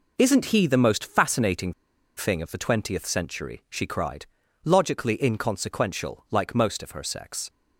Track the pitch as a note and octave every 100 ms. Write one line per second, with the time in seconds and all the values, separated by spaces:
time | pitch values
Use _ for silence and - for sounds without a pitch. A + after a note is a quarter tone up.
0 | _ - B3+ C4+ - A3 E3+ B2+ A#2+ G2+
1 | - - E3 - G#2+ F2 F#2 - _ _
2 | _ - - F2 D#2+ - - A2+ - F#2
3 | - G2 E2+ - C#2 A#1+ _ - F#2+ -
4 | D#2 C#2+ - _ _ _ D#3 F#3 E3+ -
5 | B2 A2 C3+ G#2+ A#2+ G2 G#2+ - A2 -
6 | D2 - _ G#2+ F#2 A#2+ A2 - - D2+
7 | - - - - - _ _